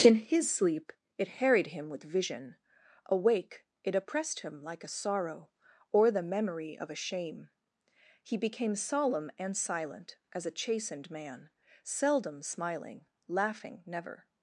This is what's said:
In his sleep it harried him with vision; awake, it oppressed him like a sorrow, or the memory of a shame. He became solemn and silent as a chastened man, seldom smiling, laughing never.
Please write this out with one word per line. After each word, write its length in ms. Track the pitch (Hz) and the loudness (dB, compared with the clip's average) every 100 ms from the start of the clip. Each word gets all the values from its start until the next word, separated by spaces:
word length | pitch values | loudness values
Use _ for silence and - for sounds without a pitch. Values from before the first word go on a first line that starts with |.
In 120 | 240 | 10
his 340 | 220 - 330 - | 8 4 0 2
sleep 420 | - 180 156 - - _ - | 2 2 0 -6 -20 _ -6
it 100 | 196 | -6
harried 420 | - 262 226 151 | 0 4 4 4
him 200 | 160 151 | -6 -8
with 160 | 147 | -10
vision; 500 | 151 180 180 123 131 - _ _ _ - - | 0 0 0 -6 -10 -16 _ _ _ -20 0
awake, 580 | 190 196 214 - - _ _ | 4 4 4 -2 -20 _ _
it 140 | 190 190 | -2 -2
oppressed 440 | 190 302 311 - | -2 -4 -4 -8
him 220 | 156 151 | -10 -10
like 220 | 147 170 | -12 -12
a 40 | 208 | -12
sorrow, 600 | - 208 202 170 156 160 _ _ _ _ | -6 -2 0 -2 -6 -14 _ _ _ _
or 220 | 208 226 | 6 6
the 100 | 202 | 6
memory 560 | 170 196 214 165 156 - | 0 0 0 -2 -8 -10
of 100 | - | -10
a 60 | |
shame. 560 | 151 - 185 170 - 165 _ _ _ _ _ _ _ | -8 -6 -4 -6 -10 -16 _ _ _ _ _ _ _
He 140 | - 208 | -6 -2
became 400 | 220 220 226 202 | -2 -2 -2 -2
solemn 520 | - 285 277 151 151 - | -2 0 0 0 -6 -8
and 180 | 190 190 | -6 -4
silent 600 | - 170 156 98 180 - _ | -4 -4 -6 -10 -16 -20 _
as 140 | 180 165 | -6 -6
a 60 | |
chastened 580 | 165 - 226 220 143 143 | -6 -2 -2 -4 -10 -10
man, 400 | 156 147 131 151 _ _ - | -10 -10 -12 -18 _ _ -18
seldom 600 | - - 285 285 175 143 | -10 0 2 2 0 -8
smiling, 640 | - - 170 160 110 110 _ _ - | -10 -4 -4 -4 -8 -16 _ _ -4
laughing 560 | 180 208 220 - - | 0 0 -4 -14 -16
never. 440 | 175 170 170 - _ _ | -8 -8 -8 -16 _ _